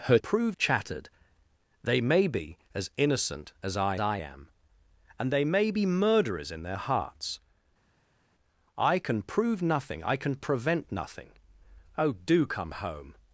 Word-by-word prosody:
Her 120 -3 +8
prove 210 - +1
chattered. - - 0 0.7
"They 120 +2 +3
may 170 +11 +5
be 80 - -5 0.2
as 100 -1 -3
innocent 130 - +1
as 95 +1 -4
I 100 -1 +1
I 105 -1 0
am. 70 -6 -12 0.7
And 130 +4 -2
they 140 0 +4
may 195 +8 +3
be 210 -2 +1
murderers 185 - +3
in 80 +1 -10
their 95 +2 -6
hearts. - - -2 1.4
I 180 +2 +3
can 120 - -2
prove 210 - 0
nothing, 155 -5 -1
I 135 - +1
can 140 0 -2
prevent 145 +4 -1
nothing. - - -8 0.7
Oh! 155 -2 +3
do 145 - +3
come 90 -8 -5
home." 70 -2 -9
135 Hz, 145 wpm, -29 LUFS, -, 1.4 s, Her